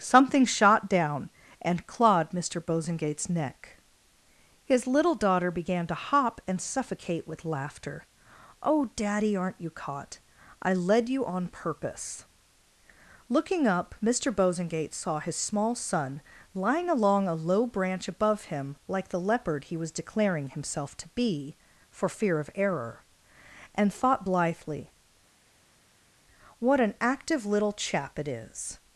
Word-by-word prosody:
Something 260 Hz, +1 st, +8 dB
shot 215 Hz, -2 st, +6 dB
down 155 Hz, -8 st, +1 dB, 0.3 s
and 170 Hz, 0 st, -1 dB
clawed 200 Hz, -10 st, +4 dB
Mister 175 Hz, -1 st, -3 dB
Bosengate's 165 Hz, -2 st, -2 dB
neck. 160 Hz, -7 st, -5 dB, 0.9 s
His 255 Hz, -2 st, +3 dB
little 305 Hz, +6 st, +4 dB
daughter 185 Hz, -, +2 dB
began 175 Hz, 0 st, -2 dB
to 170 Hz, -, -4 dB
hop 260 Hz, -, +1 dB
and 185 Hz, 0 st, -2 dB
suffocate 190 Hz, -10 st, -4 dB
with 160 Hz, +1 st, -12 dB
laughter. 145 Hz, -3 st, -7 dB, 0.6 s
"Oh, 295 Hz, -1 st, +3 dB
Daddy! 210 Hz, -1 st, +1 dB
Aren't 185 Hz, 0 st, -3 dB
you 165 Hz, -, -6 dB
caught! 140 Hz, -3 st, -10 dB, 0.4 s
I 185 Hz, -, +1 dB
led 205 Hz, +6 st, +3 dB
you 260 Hz, 0 st, 0 dB
on 180 Hz, -3 st, -4 dB
purpose!" -, -, -7 dB, 1.0 s
Looking 315 Hz, -, +2 dB
up, 180 Hz, -3 st, 0 dB
Mister 245 Hz, +5 st, +2 dB
Bosengate 180 Hz, -5 st, 0 dB
saw 155 Hz, -4 st, -3 dB
his 160 Hz, 0 st, -5 dB
small 215 Hz, +7 st, 0 dB
son 150 Hz, -, -3 dB, 0.3 s
lying 245 Hz, -, +1 dB
along 200 Hz, -, +4 dB
a 165 Hz, -, 0 dB
low 180 Hz, +8 st, +2 dB
branch 190 Hz, -5 st, -3 dB
above 215 Hz, +3 st, 0 dB
him 140 Hz, -2 st, -7 dB
like 190 Hz, -1 st, -3 dB
the 185 Hz, -, -2 dB
leopard 180 Hz, -, -1 dB
he 170 Hz, -, -7 dB
was 165 Hz, -1 st, -6 dB
declaring 170 Hz, -3 st, -1 dB
himself 145 Hz, +1 st, -6 dB
to 165 Hz, -, -12 dB
be 160 Hz, -, -3 dB, 0.3 s
(for -, -, -2 dB
fear 180 Hz, -8 st, 0 dB
of 150 Hz, -, -7 dB
error), 180 Hz, -, -2 dB, 0.7 s
and 205 Hz, -1 st, +3 dB
thought 255 Hz, -1 st, +2 dB
blithely: 170 Hz, -5 st, -1 dB, 1.7 s
'What 260 Hz, +3 st, +4 dB
an 215 Hz, -3 st, +2 dB
active 260 Hz, +2 st, 0 dB
little 210 Hz, 0 st, +1 dB
chap 140 Hz, -8 st, -3 dB
it 150 Hz, 0 st, -5 dB
is!' 115 Hz, -6 st, -8 dB
185 Hz, 135 wpm, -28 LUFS, 165-225 Hz, 1.7 s, Something